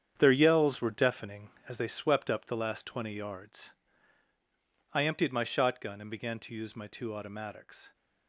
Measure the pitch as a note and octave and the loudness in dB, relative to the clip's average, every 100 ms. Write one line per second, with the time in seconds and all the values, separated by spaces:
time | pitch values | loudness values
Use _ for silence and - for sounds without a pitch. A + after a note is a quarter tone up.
0 | _ - C#3+ C3 D#3 D#3+ D3+ C3 A#2 G#2+ | _ 6 6 8 6 6 4 2 -4 2
1 | B2+ - G2+ G2+ G#2 _ - A#2 A#2 - | 2 2 -12 -14 -18 _ -12 -6 -2 0
2 | - C#3 - A2 - A#2 A2 G#2+ - B2+ | 2 2 2 -4 -4 -4 -2 -4 -6 -8
3 | A2 G#2 G#2 F#2+ G#2 - - _ _ _ | -8 -8 -8 -10 -12 -14 -14 _ _ _
4 | _ _ _ _ _ _ _ _ _ D3 | _ _ _ _ _ _ _ _ _ 0
5 | D3+ D#3 D3 B2+ A#2 - B2+ - G#2+ G2+ | 0 2 0 2 0 2 2 0 -10 -10
6 | G#2+ A2 A#2+ A2+ - A2+ A2 A#2 G#2 - | -10 -8 -6 -6 -8 -8 -8 -10 -12 -8
7 | A#2 G#2 G2+ G#2 G#2+ G2 - - - _ | -6 -6 -8 -8 -10 -12 -16 -16 -16 _
8 | _ _ | _ _